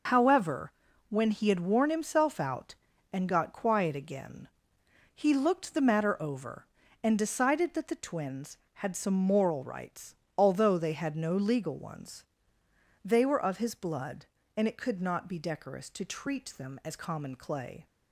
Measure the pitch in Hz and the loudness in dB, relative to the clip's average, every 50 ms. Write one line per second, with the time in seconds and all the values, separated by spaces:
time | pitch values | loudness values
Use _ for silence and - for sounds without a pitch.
0 | _ - 247 247 240 262 277 269 185 160 135 - 151 - _ _ _ _ _ _ | _ 4 4 6 6 8 6 6 4 0 -6 -6 -8 -12 _ _ _ _ _ _
1 | _ _ 208 208 226 226 208 - 214 208 196 175 170 185 208 240 277 302 320 320 | _ _ 0 2 2 2 0 2 2 2 2 2 2 2 2 2 4 2 0 -2
2 | 302 - - 311 311 294 - - 151 135 127 - - - - _ _ _ _ _ | -4 0 2 4 4 4 0 -2 -4 -4 -4 -6 -10 -16 -20 _ _ _ _ _
3 | _ _ - 190 185 180 190 170 156 - - - - 226 220 208 185 160 139 143 | _ _ -4 -4 -2 2 2 0 0 0 -8 -2 2 2 4 4 2 0 -2 -4
4 | 147 156 135 135 - - - 127 139 - _ _ _ _ _ _ _ _ _ _ | -8 -8 -12 -12 -12 -14 -14 -16 -18 -20 _ _ _ _ _ _ _ _ _ _
5 | _ _ _ - - 302 285 269 262 330 370 359 - - - 320 269 247 214 214 | _ _ _ 0 2 2 4 4 4 2 2 0 -4 -4 0 2 4 4 4 4
6 | 208 208 - - 160 147 139 131 135 120 - - - _ _ _ _ _ _ _ | 2 0 0 -2 -4 -6 -6 -8 -8 -12 -12 -14 -18 _ _ _ _ _ _ _
7 | - 220 220 196 214 208 - - 262 254 302 311 349 - - 320 302 - 330 - | 0 2 2 2 0 -2 0 2 2 2 4 2 0 -2 -2 -6 -6 -6 -10 -10
8 | - - - 165 147 135 135 135 147 - - _ _ _ _ - - 196 175 - | -8 -8 -6 -6 -6 -6 -8 -10 -12 -14 -16 _ _ _ _ -6 -6 -6 -6 -4
9 | - 202 196 190 185 190 196 208 190 175 160 135 131 - - - - - _ - | -2 0 0 2 4 4 4 4 4 4 0 -2 -6 -8 -10 -10 -12 -14 _ -20
10 | - - - _ _ _ _ - 202 196 185 185 220 208 185 170 160 156 151 139 | -20 -20 -20 _ _ _ _ 6 6 6 6 6 4 4 4 4 0 -2 -2 -2
11 | 170 156 151 160 160 160 180 196 202 208 240 247 185 165 131 139 - - - 50 | -4 -4 -2 -2 -2 0 0 0 2 2 0 0 0 -4 -6 -8 -10 -14 -14 -14
12 | 50 - - - _ _ _ _ _ _ _ _ _ _ _ _ _ _ _ _ | -16 -16 -18 -20 _ _ _ _ _ _ _ _ _ _ _ _ _ _ _ _
13 | - 185 233 233 254 269 294 - - 185 185 - 226 233 - _ - 175 160 139 | -2 2 4 4 4 4 2 0 0 -2 -2 -2 -4 -6 -4 _ -6 -4 -4 -4
14 | 131 147 127 147 - _ _ _ _ _ _ - 214 220 - - - 262 214 180 | -6 -8 -10 -14 -18 _ _ _ _ _ _ -2 -2 -2 -2 -4 -6 -4 -4 -2
15 | 185 185 175 - - 185 196 165 151 170 156 - - 139 135 131 139 - _ - | -2 -2 -2 -2 -4 -6 -10 -6 -4 -6 -6 -6 -8 -12 -12 -12 -14 -14 _ -10
16 | 196 - - - - 277 277 262 _ - - - 135 131 135 - - 160 - - | -8 -8 -8 -8 -6 -6 -6 -6 _ -12 -14 -12 -12 -12 -12 -12 -12 -12 -12 -10
17 | - - 165 151 147 135 127 - - - 156 139 123 - - - - _ _ _ | -6 -6 -6 -4 -4 -8 -8 -10 -8 -6 -6 -6 -6 -8 -12 -16 -18 _ _ _
18 | _ _ | _ _